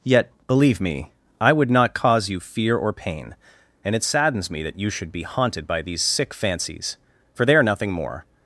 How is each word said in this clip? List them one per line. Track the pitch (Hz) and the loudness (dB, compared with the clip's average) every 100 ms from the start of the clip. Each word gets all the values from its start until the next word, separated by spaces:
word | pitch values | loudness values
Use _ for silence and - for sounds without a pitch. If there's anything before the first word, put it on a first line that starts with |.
Yet, | 131 123 - _ - | 4 4 2 _ 0
believe | 131 143 107 | 4 4 2
me, | 92 71 69 _ _ _ | -2 -4 -10 _ _ _
I | 117 | 2
would | 151 127 | 4 4
not | 123 120 | 4 2
cause | - 127 113 98 | 2 2 2 0
you | 92 | -8
fear | - - 110 117 | -8 -4 -2 0
or | 107 | -2
pain, | - 101 78 57 - _ _ _ _ | -4 -8 -8 -12 -18 _ _ _ _
and | 101 | -4
it | 110 | -2
saddens | - 151 156 113 87 | -2 0 0 -2 -6
me | 78 | -6
that | 78 92 | -8 -4
you | 101 | -4
should | - 85 | -4 -8
be | 87 | -10
haunted | 80 - 123 82 76 | -6 -2 -2 -2 -6
by | 85 | -6
these | 82 85 | -4 -4
sick | - - 135 | -2 -2 -4
fancies, | - 104 87 - 80 - - _ _ _ | -4 -4 -2 -6 -10 -12 -12 _ _ _
for | - | 0
they | 120 | 4
are | 151 | 6
nothing | 113 101 104 | 4 0 -4
more. | 87 67 65 _ _ | -4 -6 -8 _ _